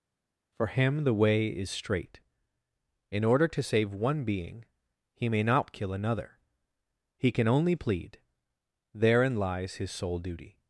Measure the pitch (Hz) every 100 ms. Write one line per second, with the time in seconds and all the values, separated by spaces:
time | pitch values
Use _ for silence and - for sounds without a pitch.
0 | _ _ _ _ _ _ 110 - 131 151
1 | 139 104 107 107 110 - 98 - - 92
2 | - - _ _ _ _ _ _ _ _
3 | _ 101 110 131 160 - - 110 107 98
4 | 120 151 110 101 85 110 - _ _ _
5 | _ _ 120 110 107 135 - - 98 95
6 | 110 110 - _ _ _ _ _ _ _
7 | _ _ 127 123 113 135 175 170 - 90
8 | - - _ _ _ _ _ _ _ 107
9 | 110 117 131 113 95 90 92 - 95 -
10 | 92 87 90 85 - _